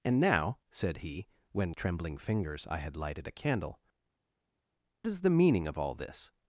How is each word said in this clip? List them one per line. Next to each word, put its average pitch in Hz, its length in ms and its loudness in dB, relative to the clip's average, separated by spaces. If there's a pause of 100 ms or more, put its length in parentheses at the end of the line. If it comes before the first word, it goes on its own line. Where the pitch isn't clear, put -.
'And 127 160 2
now,' 131 380 2 (140)
said 87 260 -2
he, 80 300 -10 (240)
when 95 240 -2
trembling 85 420 -4
fingers 85 500 -4
I 82 100 -4
had 76 200 -8
lighted 76 300 -6
a - 100 -14
candle, 113 440 -4 (1300)
'is 190 160 -6
the 185 80 6
meaning 160 360 6
of 76 100 -4
all 71 180 -2
this? - 360 -10 (180)